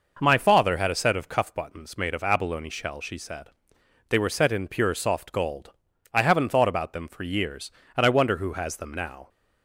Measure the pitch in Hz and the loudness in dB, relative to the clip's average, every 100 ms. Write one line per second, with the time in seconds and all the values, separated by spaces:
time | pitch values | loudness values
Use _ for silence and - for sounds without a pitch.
0 | _ - 143 135 - 202 98 87 95 87 | _ 0 4 4 6 6 4 0 0 2
1 | 117 98 - - - - 82 - 80 - | 0 0 -2 -4 -2 -6 -10 -14 -14 -6
2 | 87 82 95 101 92 80 78 - 82 71 | -4 -2 0 0 0 -4 -8 -10 -10 -10
3 | - 80 - 73 69 _ _ _ _ _ | -12 -12 -12 -14 -14 _ _ _ _ _
4 | _ 113 104 - 147 107 92 - 104 85 | _ 0 0 2 0 0 -4 0 0 0
5 | 110 90 - 101 82 71 - _ _ _ | -2 -2 -4 -4 -4 -6 -16 _ _ _
6 | _ 113 127 170 123 131 113 85 80 85 | _ 0 4 2 2 4 4 2 -4 -8
7 | 82 - 87 101 82 69 - _ _ - | -10 -8 -4 -2 -4 -6 -16 _ _ 2
8 | 123 127 127 87 92 87 80 - 73 78 | 4 4 2 0 -2 -4 -6 -8 -10 -8
9 | 82 67 65 _ _ _ | -8 -10 -20 _ _ _